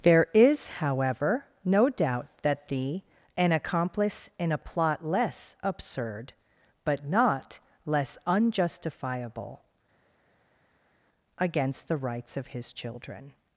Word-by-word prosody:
There 165 -1 +8
is 255 +7 +7
however 140 - 0 0.2
no 200 +7 +5
doubt 155 - -1
that 145 0 -1
the 140 +7 -3 0.3
an 180 -1 +4
accomplice 175 +6 0
in 170 -2 0
a 150 - +1
plot 160 0 -1
less 195 +8 0
absurd, 125 - -5 0.5
but 145 -1 -1
not 210 - +2 0.3
less 145 -4 0
unjustifiable, 175 - -1 1.8
against 150 -7 -1
the 165 - 0
rights 120 -2 -6
of 135 -1 -6
his 120 0 -9
children. 120 +4 -11
155 Hz, 105 wpm, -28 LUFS, 135-180 Hz, 1.8 s, There